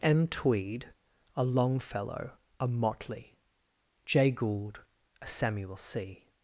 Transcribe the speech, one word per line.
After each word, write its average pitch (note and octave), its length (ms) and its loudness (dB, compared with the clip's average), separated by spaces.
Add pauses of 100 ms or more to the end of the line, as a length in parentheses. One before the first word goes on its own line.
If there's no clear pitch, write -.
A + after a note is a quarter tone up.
M. D#3+ 260 4
Tweed, G#2+ 600 0 (480)
a C3+ 80 2
Longfellow, B2+ 880 0 (300)
a B2+ 60 0
Motley, A2+ 680 -2 (680)
Jay C3+ 240 4
Gould, G#2 540 -2 (380)
a - 60 -10
Samuel G2 500 -4
C. - 500 -8 (160)